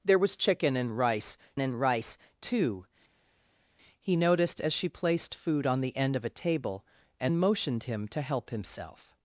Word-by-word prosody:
There 195 Hz, -1 st, +7 dB
was 200 Hz, +1 st, +2 dB
chicken 165 Hz, -8 st, +3 dB
and 120 Hz, -3 st, -2 dB
rice 115 Hz, -4 st, 0 dB, 0.2 s
and 130 Hz, -3 st, -1 dB
rice, 125 Hz, -4 st, +1 dB, 0.2 s
too, 120 Hz, -, -1 dB, 1.1 s
he 185 Hz, -, +1 dB
noticed 175 Hz, 0 st, +3 dB
as 155 Hz, -, +1 dB
she 180 Hz, -, +1 dB
placed 170 Hz, -1 st, -1 dB
food 150 Hz, -4 st, -1 dB
on 130 Hz, 0 st, +2 dB
the 130 Hz, -1 st, -2 dB
end 135 Hz, 0 st, +1 dB
of 125 Hz, -2 st, -2 dB
a 115 Hz, -, -2 dB
table 155 Hz, -, -3 dB, 0.3 s
and 165 Hz, +7 st, +1 dB
motioned 175 Hz, -, +2 dB
him 110 Hz, -4 st, -5 dB
to 150 Hz, +7 st, -4 dB
help 130 Hz, -4 st, -3 dB
himself. 110 Hz, -5 st, -10 dB
135 Hz, 170 wpm, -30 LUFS, 120-170 Hz, 1.1 s, There